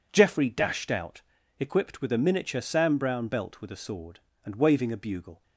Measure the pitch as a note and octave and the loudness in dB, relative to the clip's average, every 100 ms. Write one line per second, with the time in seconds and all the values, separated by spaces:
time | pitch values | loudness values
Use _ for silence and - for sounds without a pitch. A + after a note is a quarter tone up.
0 | _ F#3+ G3+ - C3+ - G2+ - - G#2+ | _ 6 6 6 0 0 -2 -2 -4 -4
1 | E2 - _ _ _ _ C3+ F#3+ - - | -4 -14 _ _ _ _ 0 0 -2 -6
2 | B2 A#2 D#3 F#3 - C3 - D#3+ E3 C#3+ | -2 2 2 0 -2 -6 -2 0 2 2
3 | C3+ B2 A2+ B2 F#2 - G2 G2+ - F#2+ | 0 -2 -2 -4 -6 -12 -14 -12 -8 -10
4 | E2 E2+ _ _ - G2+ D#3 D3 A#2+ A2 | -10 -18 _ _ -12 2 4 4 2 -4
5 | A2 F#2 F2 E2+ _ | -6 -6 -8 -20 _